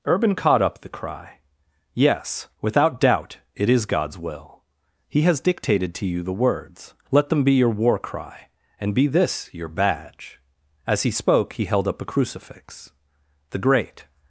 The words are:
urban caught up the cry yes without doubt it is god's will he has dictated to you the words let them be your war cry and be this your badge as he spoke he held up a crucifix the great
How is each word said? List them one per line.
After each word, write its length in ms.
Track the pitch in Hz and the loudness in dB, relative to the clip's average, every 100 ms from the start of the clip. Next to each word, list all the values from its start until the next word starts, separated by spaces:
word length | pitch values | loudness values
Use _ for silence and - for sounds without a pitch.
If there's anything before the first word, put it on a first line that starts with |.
urban 280 | - 180 220 | 0 2 2
caught 300 | 190 156 123 | 2 4 4
up 180 | 95 - | 2 -2
the 80 | - | -16
cry 520 | - 80 78 - - _ _ _ _ _ | -10 -10 -10 -14 -20 _ _ _ _ _
yes 540 | 117 139 98 - - - _ | 2 2 2 -6 -12 -14 _
without 400 | 110 143 160 127 | 0 2 2 4
doubt 380 | 131 95 - - _ | 4 4 0 -18 _
it 140 | - 104 | -2 2
is 160 | 123 | 2
god's 320 | 104 90 76 80 | 2 -2 -2 -6
will 460 | 82 73 76 - _ _ _ _ _ | -8 -8 -14 -20 _ _ _ _ _
he 140 | 156 | 0
has 180 | 165 147 | 2 2
dictated 540 | 180 180 - 101 90 | 0 -2 0 0 0
to 120 | - 95 | -4 -4
you 160 | 87 | -4
the 100 | 87 | -4
words 640 | 95 127 85 - - - _ _ | 0 0 0 -8 -20 -20 _ _
let 180 | 135 147 | 0 2
them 140 | 151 | 0
be 100 | 135 | 2
your 160 | 135 120 | 4 2
war 300 | 104 117 101 | 2 0 0
cry 480 | - 82 78 - - _ _ _ | -4 -10 -10 -16 -20 _ _ _
and 160 | 104 | -2
be 100 | 104 | 0
this 480 | 143 147 170 - - | 2 2 0 -4 -10
your 140 | 85 82 | -10 -8
badge 720 | 82 98 76 78 - - - _ _ _ _ - | 0 0 0 -8 -18 -20 -20 _ _ _ _ -2
as 160 | 107 | 0
he 80 | 123 | 0
spoke 420 | - - 143 104 | -2 2 2 0
he 120 | - | -4
held 220 | 92 104 95 | -2 0 0
up 140 | - | -4
a 40 | |
crucifix 880 | - - 127 - - - - - - _ _ _ _ _ _ | -4 -2 -2 -6 -16 -20 -20 -20 -20 _ _ _ _ _ _
the 80 | 98 | -2
great 480 | 127 131 - - - _ _ | 2 2 0 -14 -20 _ _